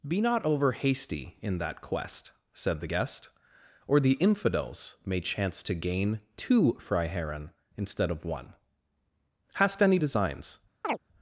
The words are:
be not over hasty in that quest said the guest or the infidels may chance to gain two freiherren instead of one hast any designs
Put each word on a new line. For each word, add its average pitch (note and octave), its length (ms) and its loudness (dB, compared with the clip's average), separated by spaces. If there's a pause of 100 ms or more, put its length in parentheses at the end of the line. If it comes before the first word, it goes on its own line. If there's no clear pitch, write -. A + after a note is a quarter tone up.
be E3 120 0
not A#3 260 2
over C#3+ 260 4
hasty G2+ 680 -2
in F#2+ 180 -2
that D#2+ 220 -4
quest - 500 -6 (220)
said E2 260 -2
the E2 80 -8
guest F2+ 460 -4 (540)
or D3 140 4
the C3+ 140 4
infidels F#2+ 840 0 (100)
may F#2 140 0
chance F#2 440 -4
to - 120 -2
gain F#2 460 0 (160)
two G#3 400 4
freiherren E2 720 -4 (260)
instead F#2+ 360 -2
of D#2+ 120 -6
one D2+ 300 -6 (1000)
hast G3 280 2
any F#3+ 160 8
designs G#2 640 0 (640)